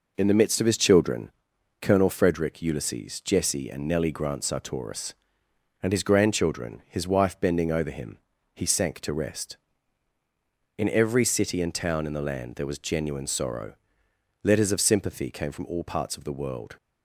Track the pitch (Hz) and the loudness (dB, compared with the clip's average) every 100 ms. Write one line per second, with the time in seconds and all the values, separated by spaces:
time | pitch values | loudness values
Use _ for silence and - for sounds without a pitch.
0 | _ - 101 104 104 - 113 113 - 90 | _ 0 4 6 4 4 0 2 8 8
1 | 69 60 52 _ _ _ _ _ - 98 | 6 -4 -8 _ _ _ _ _ 4 6
2 | 92 - 92 85 76 - 82 73 - 60 | 4 4 2 2 -6 -4 -4 -2 -4 -8
3 | 50 - - 92 - 71 64 65 73 85 | -10 -12 0 2 2 -4 -6 -6 -2 0
4 | 82 73 76 69 - 69 - 69 55 - | 0 -2 -4 -4 -4 -6 -6 -8 -8 -10
5 | - - _ _ _ _ _ _ 92 98 | -12 -14 _ _ _ _ _ _ -2 -2
6 | - 101 107 - 85 65 58 53 _ 98 | 4 4 4 2 0 -2 -10 -14 _ -6
7 | 87 95 95 - 92 85 82 80 76 69 | 0 2 2 0 0 0 0 -2 -4 -8
8 | 57 50 _ _ _ - 92 - 87 - | -12 -16 _ _ _ -8 -4 0 -2 -4
9 | - 76 71 - - - _ _ _ _ | -6 -6 -6 -8 -14 -16 _ _ _ _
10 | _ _ _ _ _ _ _ - 104 110 | _ _ _ _ _ _ _ -4 0 2
11 | 110 123 113 - 98 90 85 - 90 80 | 2 2 2 0 -2 -2 -4 -2 -2 -2
12 | 78 73 71 67 60 60 71 73 - 82 | -2 -4 -4 -6 -8 -8 -6 -6 -4 -2
13 | 76 69 67 - 65 57 53 - _ _ | -2 -4 -6 -4 -4 -6 -10 -16 _ _
14 | _ _ _ _ 98 107 101 98 - 104 | _ _ _ _ 4 4 4 2 4 2
15 | 92 - 65 - 76 71 - 85 82 82 | 2 -6 -8 -6 -8 -6 -6 -6 -4 -6
16 | 71 - 69 67 69 62 53 - _ _ | -6 -8 -8 -6 -6 -8 -12 -18 _ _